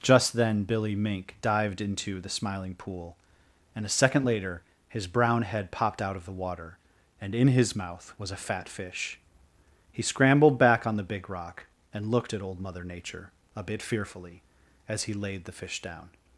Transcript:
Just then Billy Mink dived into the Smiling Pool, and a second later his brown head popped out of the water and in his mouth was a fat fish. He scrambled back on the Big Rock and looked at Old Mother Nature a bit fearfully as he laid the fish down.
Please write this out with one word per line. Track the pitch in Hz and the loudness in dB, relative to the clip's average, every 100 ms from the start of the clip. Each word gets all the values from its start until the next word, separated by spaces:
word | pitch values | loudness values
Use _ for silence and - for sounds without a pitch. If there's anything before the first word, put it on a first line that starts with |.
Just | - 131 - | 8 6 6
then | 113 113 104 | 0 2 2
Billy | 98 113 107 | 0 -2 0
Mink | 101 104 98 92 - | 0 0 -2 -8 -4
dived | 117 107 107 92 | 0 2 0 -2
into | 104 98 - 95 | -4 -4 -4 -6
the | 95 | -6
Smiling | - 107 98 92 | -6 -4 -4 -6
Pool, | 90 - 90 85 - _ _ _ _ _ | -10 -10 -10 -12 -16 _ _ _ _ _
and | 110 | -8
a | 104 | -2
second | - 131 147 | 4 4 4
later | 127 110 95 87 _ _ _ | 2 0 -2 -8 _ _ _
his | 113 90 | -8 -4
brown | 120 120 120 | 2 2 2
head | 107 107 92 | 0 -4 -6
popped | - 110 - | -2 -2 -2
out | 98 | -6
of | 95 | -6
the | 87 | -10
water | 92 92 85 82 - _ _ _ _ | -8 -6 -8 -12 -18 _ _ _ _
and | 101 | -6
in | 113 135 | 4 6
his | 127 113 | 6 4
mouth | 104 90 87 - - | 0 -6 -10 -16 -12
was | 98 | -10
a | 95 | -8
fat | - 92 - | -4 -6 -6
fish. | - 90 - - - _ _ _ _ _ _ _ | -12 -10 -8 -8 -10 _ _ _ _ _ _ _
He | - | -6
scrambled | - - 135 143 151 131 | -4 4 6 10 8 8
back | 123 113 117 | 6 6 2
on | |
the | 107 | -2
Big | 90 101 90 | -4 -8 -6
Rock | 92 85 - - _ _ | -10 -10 -14 -20 _ _
and | 104 110 | -8 0
looked | 120 - | 0 0
at | 104 | -8
Old | 95 90 | -8 -8
Mother | 95 90 | -10 -8
Nature | 87 87 - - - _ _ 110 | -10 -10 -12 -14 -16 _ _ -12
a | |
bit | - 107 | -8 -8
fearfully | - 110 101 - 90 90 _ _ _ _ - | -2 -2 -2 -10 -16 -18 _ _ _ _ -6
as | 107 | -4
he | - | -4
laid | 101 101 98 | -4 -6 -6
the | 87 | -10
fish | - 92 - | -12 -10 -10
down. | 95 82 90 _ _ | -10 -12 -18 _ _